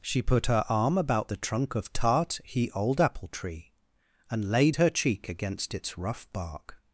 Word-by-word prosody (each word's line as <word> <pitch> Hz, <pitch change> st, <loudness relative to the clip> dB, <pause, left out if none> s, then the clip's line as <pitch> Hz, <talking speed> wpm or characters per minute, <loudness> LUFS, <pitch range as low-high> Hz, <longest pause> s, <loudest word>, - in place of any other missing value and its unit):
She 130 Hz, -, 0 dB
put 125 Hz, 0 st, +2 dB
her 115 Hz, -4 st, +3 dB
arm 110 Hz, -, +2 dB
about 125 Hz, -, 0 dB
the 105 Hz, -, -5 dB
trunk 130 Hz, +4 st, -2 dB
of 110 Hz, -2 st, -4 dB
tart 130 Hz, +8 st, +2 dB
he 120 Hz, -2 st, -2 dB
old 110 Hz, +7 st, +1 dB
apple -, -, +1 dB
tree 85 Hz, -3 st, -10 dB, 0.6 s
and 105 Hz, -3 st, -3 dB
laid 140 Hz, +6 st, +5 dB
her 170 Hz, +2 st, +6 dB
cheek 115 Hz, -, 0 dB
against 95 Hz, +3 st, -5 dB
its -, -, -6 dB
rough -, -, -7 dB
bark. 80 Hz, -5 st, -10 dB
115 Hz, 180 wpm, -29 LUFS, 100-135 Hz, 0.6 s, her